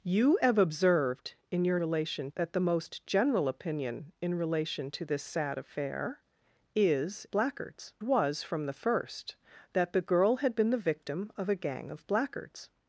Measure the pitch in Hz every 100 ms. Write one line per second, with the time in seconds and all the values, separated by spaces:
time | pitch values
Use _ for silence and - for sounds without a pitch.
0 | 180 190 262 349 254 214 180 151 185 175
1 | 131 131 - _ _ 180 180 180 165 160
2 | 156 - 139 - 170 185 180 170 - -
3 | - 190 269 233 135 - 175 151 127 120
4 | 143 _ 175 175 165 160 156 - 139 -
5 | 151 143 - 165 147 135 135 - 139 135
6 | 147 285 _ _ _ _ _ 214 190 139
7 | 165 208 - 196 254 - - - - _
8 | 226 254 143 151 - 160 143 - 233 233
9 | - - - - _ - - 185 175 185
10 | 180 175 202 254 269 233 220 240 170 151
11 | - 151 208 - 190 196 151 123 - 151
12 | - 208 269 - - - - _